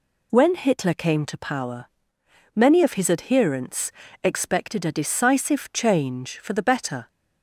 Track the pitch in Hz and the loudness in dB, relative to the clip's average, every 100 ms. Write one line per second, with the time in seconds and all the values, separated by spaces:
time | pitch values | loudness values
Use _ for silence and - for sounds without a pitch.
0 | _ _ _ 226 320 370 269 254 180 160 | _ _ _ 4 4 2 0 0 0 0
1 | 170 156 147 - - 143 123 120 - _ | 0 0 -2 -10 -8 -6 -6 -10 -16 _
2 | _ _ _ _ _ 214 254 339 311 - | _ _ _ _ _ 2 6 6 4 0
3 | 185 170 - 262 190 131 127 - - - | 0 -2 2 2 2 0 -6 -8 -8 -12
4 | - - 190 - - 180 - 208 165 147 | -20 -4 -2 -2 -4 -4 -4 -4 -4 -4
5 | 143 - 247 269 - 294 - - 233 180 | -4 0 2 2 0 -4 -4 -2 2 2
6 | 135 127 127 - - 208 208 254 - 131 | 0 -6 -10 -14 -6 -2 0 0 -2 -10
7 | - _ _ _ | -12 _ _ _